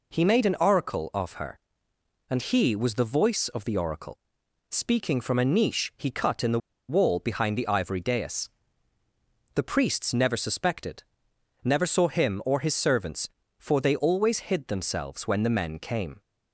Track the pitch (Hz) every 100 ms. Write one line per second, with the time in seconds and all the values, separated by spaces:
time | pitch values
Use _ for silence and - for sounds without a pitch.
0 | _ - 175 240 208 180 180 190 - 85
1 | 80 101 90 - 71 - _ _ _ _
2 | _ _ _ 127 - 254 160 104 120 110
3 | 117 139 220 214 - 117 117 101 82 78
4 | - - _ _ _ _ _ - - 240
5 | - 131 - 123 127 185 196 - - _
6 | 139 - - 127 117 117 _ _ - 160
7 | 156 87 - - 107 107 113 101 90 98
8 | 101 120 80 - - _ _ _ _ _
9 | _ _ _ _ _ - - - 220 -
10 | - 120 127 117 - - 180 - 87 -
11 | _ _ _ _ _ _ 123 143 170 -
12 | 170 175 131 98 131 139 156 - 151 123
13 | 90 76 - _ _ _ - 143 139 143
14 | 151 185 214 220 - 180 - 98 - 87
15 | 71 - - 101 117 110 82 78 - 117
16 | 85 67 _ _ _